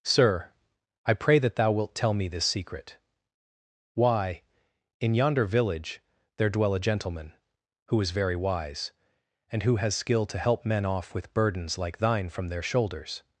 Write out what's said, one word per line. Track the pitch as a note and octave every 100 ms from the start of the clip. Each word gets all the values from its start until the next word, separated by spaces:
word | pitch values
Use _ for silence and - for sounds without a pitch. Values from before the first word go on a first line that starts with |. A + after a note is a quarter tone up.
"Sir, | - - A#2+ F2+ - _ _ _ _ _
I | -
pray | A2 - D3+
that | B2+
thou | - A2
wilt | G#2+ G#2
tell | - A2+
me | G#2 F#2
this | E2
secret." | - G2+ F2 - - - _ _ _ _ _ _ _ _ _
"Why, | - A#2+ A2+ F#2+ F2 _ _ _ _ _ _
in | A#2
yonder | A2+ C#3+ C3+
village | G2+ A#2 A2+ E2 E2 - _ _ _ -
there | G#2+
dwell | G#2 G#2
a | F#2+
gentleman, | F#2+ G#2 F#2 D#2+ D#2+ _ _ _ _ _ _
who | A2
is | F#2+
very | F#2 F#2+
wise, | F2 F#2+ F2+ D2+ C#2+ - _ _ _ _ _ _
and | A2
who | G#2
has | A#2 A2
skill | - - A2+ G#2+
to | G2
help | A2+ A#2
men | A2 G#2+
off | G2 F#2+ -
with | G2 -
burdens | - G#2+ F#2 E2+ -
like | F2 -
thine | A2 A2+ F2+
from | - F2+
their | F2
shoulders. | - B2+ G#2 D#2 D2 - _ _